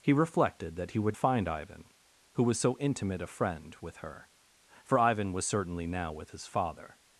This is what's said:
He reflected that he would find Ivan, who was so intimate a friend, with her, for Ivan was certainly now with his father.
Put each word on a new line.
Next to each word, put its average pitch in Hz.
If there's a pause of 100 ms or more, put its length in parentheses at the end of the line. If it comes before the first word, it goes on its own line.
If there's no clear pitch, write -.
He 143
reflected 135
that 87
he 113
would 107
find 123
Ivan, 80 (480)
who 123
was 117
so 127
intimate 101
a 87
friend, 82
with 82
her, - (540)
for 131
Ivan 107
was 92
certainly 87
now 85
with 78
his -
father. 78 (200)